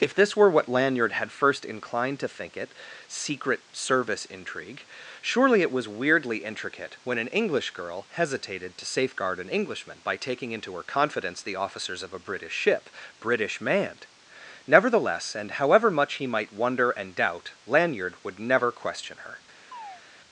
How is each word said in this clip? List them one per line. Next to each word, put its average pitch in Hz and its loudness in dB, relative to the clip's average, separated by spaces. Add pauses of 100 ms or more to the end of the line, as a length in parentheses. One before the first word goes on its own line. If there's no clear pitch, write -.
If 143 -2
this 202 4
were 208 8
what 156 4
Lanyard 123 4
had 110 -4
first 139 2
inclined 123 -4
to 127 -4
think 87 -10
it, 107 -8 (340)
Secret - -4 (100)
Service 120 0
intrigue, 90 -12 (380)
surely 247 6
it 147 2
was 123 0
weirdly 120 2
intricate 101 -10
when 123 -2
an 113 -2
English 165 0
girl 87 -10
hesitated 101 -4
to - -14
safeguard 98 -2
an 90 -10
Englishman 143 -6
by 98 0
taking 123 -6
into 104 -10
her 85 -8
confidence 135 -2
the 98 -6
officers 95 -6
of 92 -10
a 95 -10
British 85 -10
ship, - 0 (300)
British 110 -2
manned! 135 -2 (580)
Nevertheless, 160 4
and 104 -6
however 196 6
much 143 0
he 139 -4
might 110 -2
wonder 123 2
and 95 -8
doubt, 87 -2 (100)
Lanyard 113 2
would 95 -8
never 123 2
question - -8
her. - -16 (920)